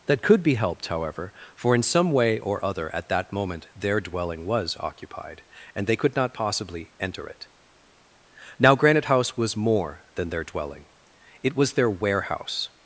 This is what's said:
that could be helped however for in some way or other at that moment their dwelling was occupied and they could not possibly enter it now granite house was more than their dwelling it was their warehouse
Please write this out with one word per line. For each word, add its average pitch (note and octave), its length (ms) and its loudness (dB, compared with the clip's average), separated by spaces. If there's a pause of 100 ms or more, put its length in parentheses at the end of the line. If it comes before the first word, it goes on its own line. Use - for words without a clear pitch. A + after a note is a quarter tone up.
that C#3+ 160 2
could G3+ 180 6
be D#3+ 140 2
helped G#2+ 320 -2
however E2 440 -4 (240)
for B2 200 2
in A#2+ 80 2
some F3 280 2
way A#2 280 2
or - 260 -4
other E2+ 280 -4
at F2 160 -6
that F#2 220 -2
moment F#2+ 440 -4
their G2+ 260 0
dwelling E2+ 440 -6
was G2 340 -2
occupied - 640 -10 (320)
and G2 120 -2
they A2+ 80 2
could C#3 200 0
not B2+ 180 -2
possibly F2 680 -6
enter F2 280 -8
it - 200 -18 (1080)
now C3 180 8
granite D3+ 300 4
house B2+ 320 2
was A2+ 180 -2
more G#2 500 0 (100)
than F2 140 -2
their E2 140 -4
dwelling D2 440 -8 (560)
it C3 120 0
was C3+ 180 2
their B2 160 2
warehouse G2 840 -2 (140)